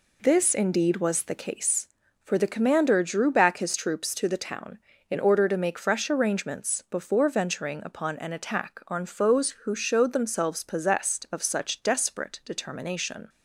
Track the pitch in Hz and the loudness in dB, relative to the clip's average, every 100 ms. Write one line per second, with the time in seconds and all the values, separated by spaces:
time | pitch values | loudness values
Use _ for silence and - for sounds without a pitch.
0 | _ _ - 339 - - 196 175 170 180 | _ _ 4 4 4 2 2 4 2 2
1 | 170 165 - - - - - - - _ | 0 0 -4 -8 -8 -4 -2 -2 -6 _
2 | _ _ - 190 202 214 233 311 294 190 | _ _ -2 0 0 2 4 4 4 4
3 | 175 196 269 254 180 - 170 - 180 156 | 2 2 2 4 4 2 -4 -2 -2 -2
4 | - - 185 180 - - - - _ _ | -4 -4 -2 -2 -6 -10 -12 -18 _ _
5 | _ 143 202 202 196 190 175 170 - 220 | _ 2 4 6 4 2 -2 -2 -2 0
6 | - 285 226 196 - - - - _ 180 | 0 2 2 0 -4 -8 -4 -6 _ -6
7 | - 208 285 240 180 - 147 151 - - | 0 2 2 2 -2 -4 -6 -8 -10 -6
8 | 160 156 165 165 - 214 - - - 175 | -6 -6 -8 -8 -4 -4 -4 -16 -8 -6
9 | 180 - 208 254 277 - - 214 - 226 | -6 0 4 4 2 -4 -6 -4 0 2
10 | 254 254 233 - 165 160 - 165 165 - | 2 2 -2 0 -2 -2 -6 -2 0 0
11 | - - - 165 - 156 - - - 262 | 0 -6 -6 -6 -2 -2 -4 -4 -2 0
12 | - - - - - 165 - 147 170 180 | -2 -4 -10 -12 -10 -10 -10 -10 -8 -6
13 | - - - _ | -6 -8 -16 _